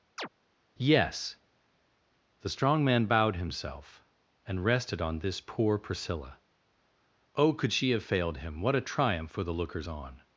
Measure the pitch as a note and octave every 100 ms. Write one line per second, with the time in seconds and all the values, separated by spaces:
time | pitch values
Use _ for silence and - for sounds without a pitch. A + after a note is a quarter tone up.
0 | _ - - _ _ _ _ - B2+ D3+
1 | E2 - - - _ _ _ _ _ _
2 | _ _ _ _ G2+ - C3+ D#3 C#3 A#2+
3 | G#2+ A2+ A2 F2+ F#2 - C#2+ C2+ - -
4 | _ _ _ _ - F#2+ F#2+ B2 - E2+
5 | E2 D#2+ F#2+ F2+ - - G#2+ G#2 - F2+
6 | - E2 C2 - _ _ _ _ _ _
7 | _ _ _ - D#3 D3 B2 - C3 A#2
8 | - F#2+ E2+ D2 D#2+ D#2 G#2+ C3+ - -
9 | B2+ E2+ D#2+ - F2 E2+ E2+ E2 D#2+ D#2
10 | C2+ C2 _